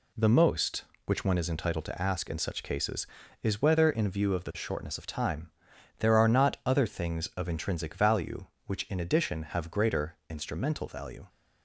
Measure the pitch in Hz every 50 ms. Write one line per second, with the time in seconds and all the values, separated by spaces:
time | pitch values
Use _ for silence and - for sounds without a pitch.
0 | _ _ _ 110 110 107 113 151 175 - - - - - - - - _ _ _
1 | _ - 98 - - 98 92 90 82 85 82 80 - 87 82 80 78 - - -
2 | 90 98 95 90 - - - 80 - - - - - - 73 71 - - - -
3 | - - - - - - - _ - 110 104 104 - 156 160 156 160 160 - 113
4 | 104 101 92 98 101 98 95 87 87 - - - - - 95 - - - - -
5 | - - - 131 123 95 78 76 82 - _ _ _ _ - - - _ _ _
6 | - 113 113 110 113 110 117 131 139 143 - - _ 135 131 143 120 - - -
7 | 87 85 85 82 82 - _ - 87 87 82 82 - - 90 80 82 78 - -
8 | 104 107 110 101 80 - 78 80 87 _ _ _ _ - 98 - - - 101 90
9 | 85 90 147 170 - - 80 80 78 - - 95 85 82 - 101 110 113 - 76
10 | 76 80 - _ _ _ 80 76 - - 82 82 110 151 151 - - - - 71
11 | 71 65 60 55 - - _ _ _ _ _ _